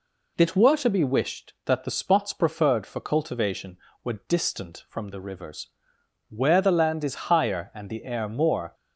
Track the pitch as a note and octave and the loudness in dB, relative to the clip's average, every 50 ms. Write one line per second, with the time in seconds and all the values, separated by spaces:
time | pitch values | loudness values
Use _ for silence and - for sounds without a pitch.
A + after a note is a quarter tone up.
0 | _ _ _ _ _ _ _ - E3+ E3 - F#3 A3 C4 D#4 D4+ - A#3+ F#3+ G3 | _ _ _ _ _ _ _ 2 2 2 6 6 6 6 6 4 2 0 2 2
1 | D3+ B2+ C3 B2 - - - - _ - _ _ _ - C3 - - - - - | 2 2 2 0 0 0 -8 -12 _ -20 _ _ _ 0 0 0 0 -8 -8 -8
2 | - - F#3 G3+ G3+ - - _ F3+ D3+ - - D#3+ C#3+ B2 A2 G2 - - A#2+ | 0 2 2 2 2 -4 -2 _ -2 -2 2 2 2 2 2 2 -2 -6 -10 -10
3 | - - D3+ D#3 C#3+ - C3 A#2 A2 G2+ F#2+ - - F#2 F2 _ _ - _ _ | -4 -2 -2 -2 -2 -4 -4 -2 -2 -2 -2 -4 -10 -12 -16 _ _ -20 _ _
4 | _ B2+ A2+ G2+ _ _ E3+ E3+ - - - - F#2+ E2+ E2+ - - _ - - | _ -6 -6 -6 _ _ 0 0 0 -4 -6 -8 -12 -12 -12 -18 -20 _ -8 -8
5 | G#2 G2+ F#2+ G2 F#2 G2 F#2+ F#2 F2+ D#2 D#2 - - _ _ _ _ _ _ _ | -6 -6 -8 -8 -8 -8 -10 -8 -10 -12 -12 -12 -16 _ _ _ _ _ _ _
6 | _ _ _ _ _ _ A2 G#2+ B2+ C#3+ E3+ F#3+ F#3 G3+ F3+ E3 D#3+ D#3 D#3+ D#3+ | _ _ _ _ _ _ -4 0 2 4 4 4 4 4 2 4 2 2 0 -2
7 | D3 C#3+ - - - - E3+ D#3+ C#3 A2+ F#2+ F2 F2 - _ G#2+ G#2 F#2+ A2 A2+ | -4 -4 -4 -6 0 2 2 2 4 0 -2 -2 -6 -8 _ -12 -10 -8 -8 -8
8 | - B2+ A#2+ A#2 A2 G#2 A2 B2+ D#3+ E3 B2 F#2 E2+ E2 _ _ _ _ _ | -6 -6 -4 -4 -4 -4 -2 0 0 0 0 -2 -4 -8 _ _ _ _ _